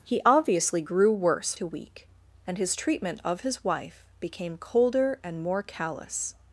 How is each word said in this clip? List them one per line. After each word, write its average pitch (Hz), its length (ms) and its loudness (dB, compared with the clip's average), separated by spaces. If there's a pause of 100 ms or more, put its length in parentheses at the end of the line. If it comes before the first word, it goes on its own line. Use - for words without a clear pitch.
He - 220 -2
obviously 226 560 4
grew 185 320 4
worse 180 420 2
to 185 140 -6
week, - 400 -12 (400)
and 185 100 -6
his 185 180 -2
treatment 196 500 -4
of 175 160 -2
his 262 240 -6
wife 165 400 -4 (160)
became 170 360 -8
colder 262 640 0
and 165 200 -8
more 185 200 -4
callous. - 720 -8 (180)